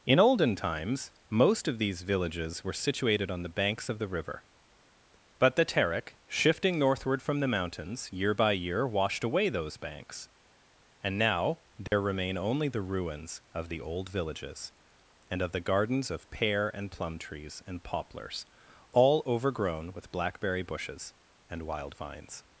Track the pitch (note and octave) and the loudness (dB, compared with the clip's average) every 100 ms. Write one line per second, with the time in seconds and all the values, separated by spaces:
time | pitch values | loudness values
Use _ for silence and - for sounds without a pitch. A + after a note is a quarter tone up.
0 | - C#3+ A3+ B3+ C#3 F#2+ F2+ D#2 E2+ C3+ | 6 8 8 6 4 2 -2 -2 -2 -4
1 | - - _ G#2+ D3+ A3+ - A2+ G#2 E2+ | -6 -16 _ 4 6 4 -2 0 0 0
2 | F2+ G2 E2+ E2+ D#2+ E2 F#2+ - - C3 | 0 0 2 -2 -4 -4 -6 -2 -2 0
3 | B2 G#2+ G2 F2+ F2 F2+ G2+ A2+ - G#2+ | 2 2 0 -4 -4 0 0 -2 -6 -4
4 | G#2 F2 - - - _ _ _ _ _ | -4 -4 -6 -10 -14 _ _ _ _ _
5 | _ _ _ _ C3 C#3+ E3 D#3+ F#2+ F2+ | _ _ _ _ 4 6 2 2 2 0
6 | - - _ - D3+ D#3+ F#3+ E3+ C3+ C3+ | -6 -20 _ 2 2 4 0 4 4 4
7 | C3+ C3+ - C#3+ C3+ G#2 F2 - E2+ A#2+ | 0 -2 0 0 2 2 0 -4 -8 -8
8 | - F#2 G2+ G#2+ A2 G2+ F2 F#2 C3 G#2 | -8 0 0 4 4 4 0 0 0 2
9 | G2 - A#2 D#3+ G3+ - D#2 - D#2 - | 2 0 0 2 2 0 -4 -8 -10 -10
10 | - - - _ _ _ _ _ _ _ | -14 -14 -16 _ _ _ _ _ _ _
11 | G2+ G2 A2+ F2+ G#2 E3 _ - G2 G#2 | -4 2 2 2 0 -2 _ -14 0 2
12 | G2+ F#2+ F#2 F#2+ G2 C#3 D3+ A#2 F#2 F#2+ | 2 0 -2 -2 0 0 0 -2 -2 -2
13 | E2+ D2+ - - _ F2 E2 D#2+ C#2+ F2 | -2 -6 -10 -14 _ -8 -6 -8 -6 -6
14 | F#2 F#2+ D#2+ D2 C#2+ - - _ _ _ | -4 -4 -4 -6 -12 -12 -14 _ _ _
15 | _ _ _ F#2 F2+ F#2 F2 G2 A2 C3 | _ _ _ -2 -2 -2 2 2 2 0
16 | B2+ E2 - - A2 G#2 G#2 G2+ G2+ - | -2 -8 -8 -2 0 2 -2 -4 -10 -6
17 | E2+ E2 - D2+ D2+ - - F2+ - E2+ | -6 -6 -10 -12 -12 -14 -12 -12 -6 -6
18 | - - G#1+ - - - - - - B2 | -6 -12 -10 -10 -12 -20 -20 -20 2 6
19 | C3 D3+ C3+ A#2 C3+ B2 F#2+ D#2+ E2 F2 | 8 6 2 0 0 0 0 0 -6 -10
20 | - F2+ F2 - G2+ F#2 F#2 D2+ - C#2+ | -8 -2 -2 -2 -2 -2 -2 -6 -6 -10
21 | - _ _ _ _ E2 D#2+ D2+ C#2+ - | -14 _ _ _ _ -8 -6 -6 -6 -8
22 | D2 D2 - - - _ | -10 -10 -14 -18 -18 _